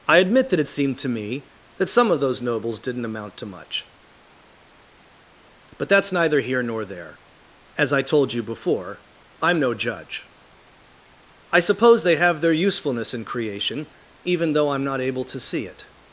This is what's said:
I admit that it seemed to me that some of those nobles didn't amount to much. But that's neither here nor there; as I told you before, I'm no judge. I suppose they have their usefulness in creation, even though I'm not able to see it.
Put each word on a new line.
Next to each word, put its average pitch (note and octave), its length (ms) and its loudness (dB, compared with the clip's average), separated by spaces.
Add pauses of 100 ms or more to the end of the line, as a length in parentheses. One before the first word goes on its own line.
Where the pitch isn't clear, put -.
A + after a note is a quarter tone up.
I D3+ 100 6
admit A3+ 320 4
that E3+ 100 2
it D3 100 0
seemed C#3 300 -2
to C3+ 100 -4
me A2+ 380 -6 (300)
that F#3 120 0
some A#3 240 4
of D#3 80 2
those B2+ 220 0
nobles A#2 380 -4
didn't B2 260 -6
amount A2 320 -10
to - 80 -8
much. F2+ 420 -10 (1900)
But D3 120 -6
that's G3 220 4
neither D#3+ 300 2
here B2+ 220 -2
nor A2+ 220 -4
there; F2 340 -14 (580)
as D3 160 2
I C3+ 100 2
told C3+ 300 2
you A#2 80 -2
before, G#2 600 -4 (380)
I'm E3 180 2
no B2+ 140 2
judge. G#2+ 560 -6 (1200)
I F3 80 6
suppose A3 440 6
they F3 120 4
have E3 240 2
their E3 140 4
usefulness D3+ 600 0
in A2+ 120 -8
creation, A2 600 -6 (360)
even E3+ 300 0
though D3 160 2
I'm C#3 160 -2
not C3+ 160 -2
able B2+ 240 -2
to C3 160 -8
see C#3 240 -4
it. - 220 -16 (260)